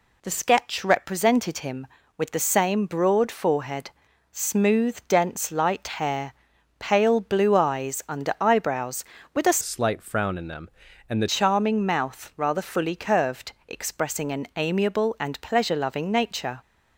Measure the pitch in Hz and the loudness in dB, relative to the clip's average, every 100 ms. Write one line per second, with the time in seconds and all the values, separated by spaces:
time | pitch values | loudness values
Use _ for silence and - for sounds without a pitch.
0 | _ _ 196 - - 240 - - 190 - | _ _ -8 -4 2 2 2 -6 2 2
1 | - 185 220 247 175 160 143 131 135 _ | 2 0 4 4 0 -6 -8 -10 -14 _
2 | _ - 160 160 - 202 185 208 202 170 | _ -8 -4 -2 2 2 2 0 -2 2
3 | 185 202 233 - 185 147 135 139 - _ | 4 4 2 0 0 0 -2 -10 -10 _
4 | _ _ _ - - 202 202 220 240 240 | _ _ _ -8 -2 2 4 4 0 -4
5 | _ 180 175 - - 156 165 190 - - | _ 2 2 -4 -6 0 0 -2 -8 -4
6 | 147 139 139 _ _ _ _ _ - 202 | -4 -4 -8 _ _ _ _ _ 0 4
7 | 220 233 196 196 208 202 151 135 135 - | 4 2 0 2 4 4 2 -2 -6 -8
8 | - 143 139 - 202 226 156 131 127 - | -8 -4 -4 0 2 2 2 -4 -4 -8
9 | - - - 285 330 - - - 113 104 | -12 -20 -6 0 2 0 -4 0 0 0
10 | - 110 101 90 82 78 82 _ - - | -4 -2 -2 -4 -8 -12 -14 _ -20 -20
11 | _ 113 107 - 196 202 214 220 196 165 | _ 0 0 2 2 4 2 0 0 -2
12 | 131 - - - 147 156 - 180 160 175 | -2 -8 -20 -4 -2 -2 -4 -4 -2 -4
13 | - 202 131 127 - - _ - - - | 0 2 2 -4 -14 -18 _ -12 -10 -4
14 | 156 - 143 139 139 - 156 185 202 208 | -4 -2 -4 -6 -6 -4 -2 0 0 0
15 | 220 - 143 139 - 226 226 156 135 143 | -2 -4 -8 -8 -2 0 0 -2 -2 -4
16 | 170 226 233 - 131 127 _ _ _ | -2 -2 -2 -6 -8 -10 _ _ _